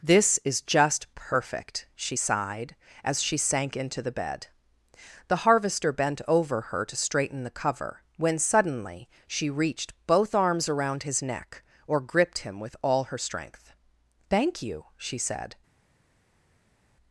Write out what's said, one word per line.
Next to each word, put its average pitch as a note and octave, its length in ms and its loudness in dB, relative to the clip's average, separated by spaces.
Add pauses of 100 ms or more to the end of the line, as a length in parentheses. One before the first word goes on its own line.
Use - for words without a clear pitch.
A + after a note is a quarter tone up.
"This F3 400 6
is C3+ 180 -2
just - 520 2
perfect!" - 800 -6
she - 220 -6
sighed, G#2+ 600 -2 (280)
as C#3 180 0
she - 160 -2
sank C#3 380 0
into C3 260 -4
the B2 100 -4
bed. D2+ 360 -6 (800)
The F3+ 100 2
Harvester G#3 560 2
bent C#3+ 340 0
over D3 360 2
her G2 220 -4
to - 120 -10
straighten C#3 460 -2
the A#2+ 80 -8
cover, - 520 -4 (140)
when D#3+ 220 2
suddenly B2 680 0 (180)
she D3+ 240 -2
reached D3 420 -2 (140)
both G3+ 280 4
arms F3 340 2
around C#3 340 -2
his C#3+ 180 -4
neck, - 420 -8 (240)
or D3 140 2
gripped E3+ 380 2
him G2+ 220 -10
with A2 220 -12
all C3+ 220 2
her B2+ 140 -8
strength. - 540 -10 (560)
"Thank C4+ 340 0
you!" E2 240 -8 (100)
she - 220 -10
said. - 380 -8 (1500)